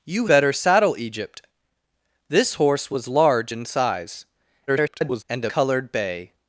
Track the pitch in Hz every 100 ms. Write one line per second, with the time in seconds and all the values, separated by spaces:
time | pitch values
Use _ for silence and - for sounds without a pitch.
0 | - 196 220 143 139 135 180 190 202 139
1 | 117 107 101 - _ _ _ _ _ _
2 | _ _ _ 156 254 - 147 143 - 131
3 | 120 135 160 123 113 117 117 143 123 92
4 | 87 - - _ _ _ - 135 151 -
5 | 151 120 - 123 113 - 135 131 131 113
6 | 98 87 87 _